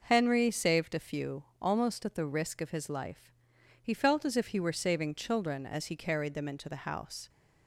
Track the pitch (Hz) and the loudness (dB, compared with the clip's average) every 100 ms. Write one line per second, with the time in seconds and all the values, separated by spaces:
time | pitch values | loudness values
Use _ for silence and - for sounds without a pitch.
0 | - 240 240 240 240 - 175 165 160 160 | 4 4 6 4 4 2 4 4 2 -6
1 | - 147 139 139 - _ 180 214 240 - | -4 -4 -4 -6 -12 _ 0 2 2 0
2 | 208 - 151 151 160 - 156 160 147 143 | -6 -4 -2 -2 -2 -4 -4 -4 -4 -6
3 | - - - _ _ _ _ - - 220 | -6 -10 -20 _ _ _ _ -12 -6 2
4 | 277 294 294 240 - 202 170 - 185 170 | 4 4 2 0 0 0 0 0 0 2
5 | 156 151 - 226 165 139 135 151 - 160 | 0 -4 -2 -2 0 -6 -4 -6 -4 -6
6 | - 156 147 147 147 139 151 143 - 151 | -2 -2 -2 -4 -6 -6 -10 -8 -6 -6
7 | - - - _ _ _ | -8 -14 -14 _ _ _